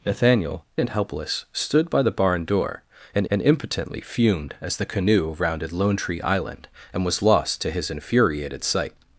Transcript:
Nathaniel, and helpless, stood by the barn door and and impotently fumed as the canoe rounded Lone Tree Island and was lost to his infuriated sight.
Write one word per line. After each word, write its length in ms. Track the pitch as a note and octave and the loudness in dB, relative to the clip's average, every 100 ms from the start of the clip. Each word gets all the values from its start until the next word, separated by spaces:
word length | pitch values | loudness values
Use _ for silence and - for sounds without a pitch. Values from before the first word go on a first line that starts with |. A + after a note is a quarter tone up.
Nathaniel, 600 | G2 G2+ A#2+ A#2+ D#2 D#2+ _ - | -4 2 4 4 0 -6 _ -4
and 80 | B2 | -2
helpless, 560 | G#2 G2+ D#2 D2+ - - | -2 -2 -4 -6 -8 -8
stood 360 | - - D3 E3 | -6 2 2 2
by 140 | C#3 | 2
the 80 | C3 | 2
barn 340 | - F#2+ F2+ | 2 2 2
door 380 | E2 G2 - - _ - - | 0 0 0 -6 _ -20 -4
and 120 | G2+ G2+ | -2 0
and 120 | G#2 | 2
impotently 600 | C3+ D#3 - - - - | 4 2 0 -6 -6 -8
fumed 540 | - - A2+ F2 D2 - | -6 2 2 2 -4 -10
as 160 | - - | -8 -6
the 80 | G2 | -4
canoe 500 | G#2 F#2+ G#2+ D#2+ D#2+ | 0 4 4 2 -2
rounded 340 | E2+ D#2+ D#2+ | -2 -2 -6
Lone 260 | E2+ G2+ G2+ | 0 0 0
Tree 240 | - E2+ | -2 -4
Island 460 | E2 F#2+ - - - - - | -2 -2 -2 -10 -20 -20 -8
and 140 | F#2 F2+ | -4 -2
was 160 | - | 2
lost 400 | G#2 F#2+ - - | 4 4 2 -6
to 100 | F2+ | -4
his 200 | F2 E2 | -4 -6
infuriated 720 | D2+ - A#2+ G2+ D2+ C#2+ C2+ | -8 0 2 4 0 -6 -6
sight. 300 | - F#2+ C#2 _ _ | -2 -2 -4 _ _